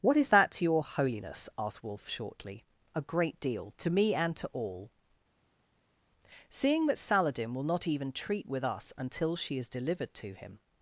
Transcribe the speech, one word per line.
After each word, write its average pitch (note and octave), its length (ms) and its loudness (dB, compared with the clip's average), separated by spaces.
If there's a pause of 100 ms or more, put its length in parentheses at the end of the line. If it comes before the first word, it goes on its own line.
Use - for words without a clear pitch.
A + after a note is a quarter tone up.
"What C#4 160 4
is C#4+ 120 4
that G3+ 240 8
to - 120 0
your D#3+ 180 2
Holiness?" A2+ 640 -2 (120)
asked G#2+ 240 -6
Wulf G#2 260 -10
shortly. G#2 560 -10 (300)
"A D#3 60 -2
great E3 380 -2
deal, G#2+ 380 -4
to E3+ 140 -2
me G3+ 240 4
and E3+ 220 -2
to - 140 -6
all, G2+ 380 -8 (1600)
seeing D#4 360 4
that C#4 120 2
Saladin C3 560 4
will C3 100 -4
not E3+ 240 0
even C#3 260 -2
treat - 340 -4
with C3+ 160 -4
us A2 340 0
until D#3+ 380 -2
she C#3 220 -4
is B2 100 -4
delivered C3+ 460 -4
to G2 200 -8
him." G2 260 -16 (220)